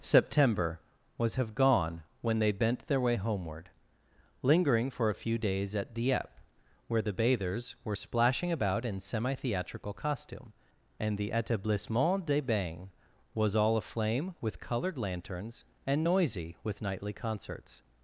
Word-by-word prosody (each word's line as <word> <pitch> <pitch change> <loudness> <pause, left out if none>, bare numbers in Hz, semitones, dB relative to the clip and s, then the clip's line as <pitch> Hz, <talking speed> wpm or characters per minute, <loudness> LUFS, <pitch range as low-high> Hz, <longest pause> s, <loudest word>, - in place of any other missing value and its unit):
September 95 - +5 0.4
was 115 -1 +1
have 115 -5 -2
gone 100 -12 +4 0.2
when 115 -1 +1
they 105 -1 +4
bent 115 +4 0
their 140 -5 +2
way 120 -1 +3
homeward, 90 -6 -4 0.8
lingering 135 -4 +5
for 115 -4 +1
a 105 - -6
few 115 0 +1
days 100 -2 -1
at 105 +3 -3
Dieppe, 120 +3 -1 0.5
where 115 -1 +1
the 105 - -2
bathers 115 0 0
were 105 -2 -2
splashing 120 - +2
about 115 - 0
in 100 -5 -3
semi 110 +7 0
theatrical 105 -4 -4
costume, 150 -3 -5 0.5
and 105 -1 -1
the 105 0 -3
Etablissement 115 - +1
des 145 0 +2
Bains 95 -7 -2 0.4
was 110 -1 +1
all 110 +1 +4
aflame 115 - -1
with 110 -2 -4
colored 140 +6 -2
lanterns 95 +2 -5 0.2
and 145 +4 +2
noisy 130 - +2
with 105 0 -4
nightly 100 +1 -3
concerts. 110 -3 -6
110 Hz, 145 wpm, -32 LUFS, 100-125 Hz, 0.8 s, September